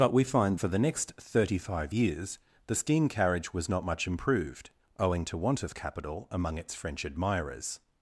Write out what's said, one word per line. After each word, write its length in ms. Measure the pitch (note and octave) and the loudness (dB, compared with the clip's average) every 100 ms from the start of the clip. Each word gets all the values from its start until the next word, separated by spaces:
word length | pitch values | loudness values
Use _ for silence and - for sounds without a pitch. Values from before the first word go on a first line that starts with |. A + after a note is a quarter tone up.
But 120 | B2+ | 6
we 100 | B2 | 4
find 340 | C3 C3 G2 F#2 | 4 4 4 2
for 100 | F2+ | 0
the 100 | F#2+ | 2
next 360 | D3 - - - | 2 0 -8 -10
thirty 420 | - A#2 G#2 F#2+ | 0 2 2 0
five 360 | - F2 D2 | -2 -4 -2
years 480 | G2+ A2+ D2 G2 - _ _ - | 2 2 0 -8 -12 _ _ -4
the 80 | |
steam 340 | A2+ - D#3 D3+ | -4 2 2 2
carriage 460 | - F#2 F2+ - | 4 2 2 -2
was 140 | F2+ D#2+ | -4 0
not 160 | F#2 | -2
much 240 | F2+ E2 - | 0 -4 -2
improved, 640 | F2 - B2 D2 B1+ - _ _ - | -2 0 0 0 -8 -20 _ _ -2
owing 260 | F#2+ F2 D#2+ | 0 0 -2
to 120 | E2+ | -2
want 240 | G#2 - | 0 0
of 140 | - - | -4 -6
capital 500 | D2 E2+ D2 E2 - | -8 -6 -8 -8 -6
among 260 | F#2+ E2+ D#2+ | -2 -2 -2
its 160 | - | -8
French 300 | - D#2+ C#2+ | -8 -8 -6
admirers. 760 | D2+ C#2+ F#2+ F#2+ D2 A#1 - - _ _ | -6 -2 0 0 -2 -8 -10 -12 _ _